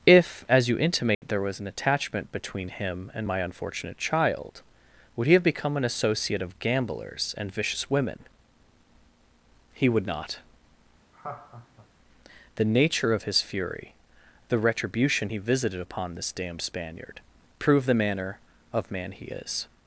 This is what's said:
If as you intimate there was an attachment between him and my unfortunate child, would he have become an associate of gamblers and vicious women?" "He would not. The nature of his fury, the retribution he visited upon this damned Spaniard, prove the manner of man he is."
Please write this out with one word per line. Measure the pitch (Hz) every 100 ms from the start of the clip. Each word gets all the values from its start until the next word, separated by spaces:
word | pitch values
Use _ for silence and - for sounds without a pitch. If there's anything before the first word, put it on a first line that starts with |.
If | - 180 170 - -
as | 131 120
you | 117
intimate | 165 - 117 104 -
there | 104
was | 98 95
an | 98
attachment | - 139 143 - 104 -
between | 98 - 98 90
him | - 98 90 92
and | - 104
my | 95
unfortunate | 92 - 87 - - -
child, | - 160 143 82 - - - _ - - _ -
would | 123
he |
have | 180
become | 175 - 147 147
an |
associate | 123 - 113 107 - 101
of | 92 -
gamblers | 113 131 113 60 52 - - -
and | 104
vicious | 107 104 - -
women?" | 139 120 - - _ _ _ _ _ _ _ _ _ _ _ _ _ _
"He | - 131
would | 113 95
not. | 76 - - - _ _ _ _ _ _ _ 147 123 - 120 117 - - _ _ _ - - - -
The | 110
nature | 117 156 - 117
of | 110
his | - 95
fury, | - 98 85 80 - _ _ - - _ _
the | 117
retribution | 113 113 101 110 139 - 104
he | 107
visited | 104 131 117 90
upon | 90 - 90
this | 85 -
damned | - 90 85
Spaniard, | - 90 82 80 - - - - _ _
prove | - 143 127
the |
manner | 117 104 95 92 - - _ _
of | 117 -
man | 95 95
he | 98 -
is." | - - - - _